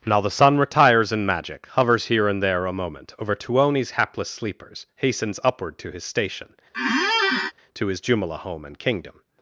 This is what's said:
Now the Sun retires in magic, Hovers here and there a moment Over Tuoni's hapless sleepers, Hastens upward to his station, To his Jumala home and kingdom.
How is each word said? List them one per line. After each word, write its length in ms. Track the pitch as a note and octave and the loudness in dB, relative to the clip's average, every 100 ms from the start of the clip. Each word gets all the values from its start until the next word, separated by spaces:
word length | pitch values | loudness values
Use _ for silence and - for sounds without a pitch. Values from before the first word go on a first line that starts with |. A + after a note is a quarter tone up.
Now 160 | - G#2 | 2 2
the 120 | G2+ | 2
Sun 260 | - C#3 C#3+ | 4 4 6
retires 540 | C#3 D3+ C#3 A#2 G#2 | 2 6 6 6 2
in 160 | A2 G2 | 0 0
magic, 400 | F2 D#2+ D2+ - | -2 -4 -16 -4
Hovers 340 | - A#2+ A2+ | 0 2 2
here 240 | - A2+ G#2 | 2 2 2
and 120 | G2 | 0
there 240 | G2 F2+ | 0 0
a 60 | F#2 | -2
moment 420 | F#2 F2+ C#2+ - - | -4 -6 -8 -18 -10
Over 160 | G#2 | -6
Tuoni's 560 | G2+ - B2 C#3+ C#3+ A#2+ | -6 0 2 2 2 -2
hapless 380 | - A2 - F#2 | -2 -2 -2 -8
sleepers, 560 | - A2 - - - - | -6 -8 -8 -16 -20 -20
Hastens 460 | _ C3+ A#2 A2 G2 | _ -2 0 -4 0
upward 340 | C3 - F2 - | -2 -2 -10 -8
to 120 | E2+ | -12
his 140 | E2+ | -12
station, 480 | - - G2 - - _ _ - B3+ C4 G4 A4+ G4 B3 - _ _ | -6 -4 -4 -6 -16 _ _ -6 -2 0 0 0 0 -2 -6 _ _
To 140 | - G#2 | -6 -4
his 120 | F#2 | -4
Jumala 380 | - A#2 F2+ D#2 | -2 0 -2 -8
home 260 | F#2 D#2+ | -10 -10
and 140 | D2 D2 | -12 -6
kingdom. 420 | C3+ G2+ C#2+ _ _ _ | -4 -4 -8 _ _ _